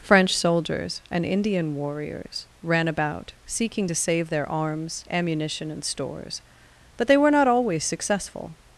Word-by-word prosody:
French 190 Hz, -2 st, +7 dB
soldiers 170 Hz, -1 st, 0 dB
and 175 Hz, -1 st, 0 dB
Indian 185 Hz, -5 st, 0 dB
warriors 145 Hz, +1 st, -7 dB, 0.2 s
ran 165 Hz, 0 st, +2 dB
about, 150 Hz, -2 st, -3 dB
seeking 220 Hz, -3 st, -2 dB
to 170 Hz, -, -3 dB
save 165 Hz, 0 st, +1 dB
their 150 Hz, -4 st, -2 dB
arms, 155 Hz, +1 st, -4 dB
ammunition 155 Hz, -3 st, -2 dB
and 150 Hz, -1 st, -11 dB
stores, -, -, -5 dB, 0.6 s
but 240 Hz, -, -2 dB
they 280 Hz, -, +9 dB
were 295 Hz, +1 st, +6 dB
not 285 Hz, -3 st, +6 dB
always 230 Hz, -, +2 dB
successful. 165 Hz, -, -3 dB
165 Hz, 145 wpm, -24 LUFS, 155-195 Hz, 0.6 s, they